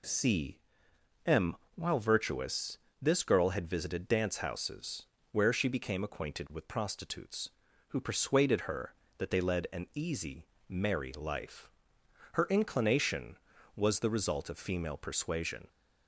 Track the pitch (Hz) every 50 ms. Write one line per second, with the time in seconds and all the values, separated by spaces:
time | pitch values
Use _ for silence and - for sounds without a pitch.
0 | - - - - - 127 107 82 71 - - _ _ _ _ _ _ _ _ _
1 | _ _ _ _ _ 175 156 113 90 80 - - _ _ _ - 165 170 165 123
2 | 107 110 110 110 - - 71 64 65 67 - - - - - _ _ _ _ _
3 | 131 143 175 - - - 107 92 87 92 92 104 87 80 90 85 80 82 87 87
4 | 92 - 113 110 110 98 - - - 76 57 - - - - - - - - -
5 | - _ _ _ _ _ - 104 101 113 123 - - 127 127 127 - - 98 92
6 | 101 - - - 80 76 76 - - - 76 80 - - - 117 107 101 - -
7 | 92 _ - - - - - - - - _ _ _ _ _ _ _ _ - 139
8 | - - 110 - - - 135 135 143 135 117 98 - - 78 65 - - - _
9 | _ _ _ - 98 - - 92 90 92 90 90 87 - - 90 85 - _ 147
10 | 156 175 147 98 87 73 67 - - _ _ _ _ - 92 90 101 104 95 76
11 | 67 65 - 76 76 76 73 64 57 - - - - - _ _ _ _ _ _
12 | _ _ _ _ - - - - 165 - 190 202 214 - - 135 113 107 123 143
13 | - - - 73 60 57 - - _ _ _ - - - _ - 101 107 104 -
14 | - 110 110 110 98 - 76 71 - - 78 - - - 92 87 85 78 71 -
15 | - - - - - - 82 82 82 - - 57 - - _ _ _ _ _ _
16 | _